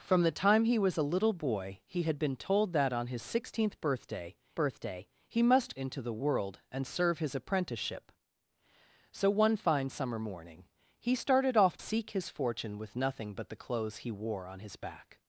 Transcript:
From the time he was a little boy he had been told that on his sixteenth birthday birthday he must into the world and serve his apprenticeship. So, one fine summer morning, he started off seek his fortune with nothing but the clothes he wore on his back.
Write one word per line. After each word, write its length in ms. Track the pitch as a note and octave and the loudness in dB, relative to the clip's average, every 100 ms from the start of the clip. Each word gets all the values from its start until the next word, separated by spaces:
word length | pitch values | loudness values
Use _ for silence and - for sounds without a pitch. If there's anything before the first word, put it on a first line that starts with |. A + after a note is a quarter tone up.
From 200 | - F3+ | 4 4
the 80 | E3+ | 4
time 340 | D#3+ G3 G#3+ | 4 4 4
he 120 | A3+ A#3 | 4 4
was 200 | G3 F3 | 2 2
a 160 | D3 | 0
little 180 | F3+ A3 | 2 2
boy 480 | F3+ D3 G2+ F#2+ G2 | 2 0 0 -4 -10
he 180 | _ F3+ | _ -2
had 160 | D#3+ D3 | 0 0
been 160 | D3 | -2
told 380 | C3 - G3+ G#3 | -2 0 2 2
that 180 | D#3+ C#3 | 2 2
on 160 | A#2+ A#2+ | 0 -2
his 140 | B2 | -6
sixteenth 580 | - A#3 - - G#3+ - | -2 -4 -2 -2 -2 0
birthday 560 | D3+ B2+ - G2 F2 - _ | -2 -2 -4 -8 -8 -14 _
birthday 540 | - C#3+ - G#2+ F2+ - _ _ | -2 -2 -2 -8 -8 -12 _ _
he 140 | A#3 | 0
must 340 | A#3 C4 - - | 4 4 2 -6
into 240 | C3+ - | -6 -4
the 100 | A#2+ | -4
world 460 | A2 C#3+ B2+ G2 F#2+ _ | -2 0 2 0 -6 _
and 160 | C3 C3 | -6 -4
serve 340 | - F3 E3 | 0 0 0
his 140 | D#3 | -2
apprenticeship. 760 | C3+ - F#3+ F3+ A#2 - - _ _ _ _ _ _ _ _ _ _ _ | -4 -2 -2 -2 -4 -6 -8 _ _ _ _ _ _ _ _ _ _ _
So, 180 | - G3 | 0 2
one 260 | G3+ G#3+ A3 | 4 4 4
fine 320 | F3 D3 C3+ | 2 2 0
summer 300 | - B2+ A#2 | -2 -2 -2
morning, 460 | A2 F2+ E2 D#2+ - _ _ _ | -4 -6 -12 -18 -20 _ _ _
he 160 | - | -2
started 420 | B3 - C4 C4 A3 | -2 4 4 4 4
off 220 | F#3+ - | 4 2
seek 340 | - A3+ A3 | -2 -2 -2
his 200 | G3 - | -6 -6
fortune 480 | - B2+ A#2 A2 G#2 | -2 -2 -2 -6 -6
with 180 | G#2+ B2 | -6 -2
nothing 380 | C3+ - G#2 | -2 -2 -8
but 160 | G2 G#2+ | -6 -8
the 120 | - | -12
clothes 360 | - A#2+ A2 - | -4 -2 -2 -6
he 120 | A#2+ | -8
wore 360 | G2+ A2 G2+ F2+ | -6 -4 -4 -6
on 140 | F#2+ | -12
his 160 | G#2 - | -12 -10
back. 420 | F2+ D#2 - - | -12 -12 -20 -20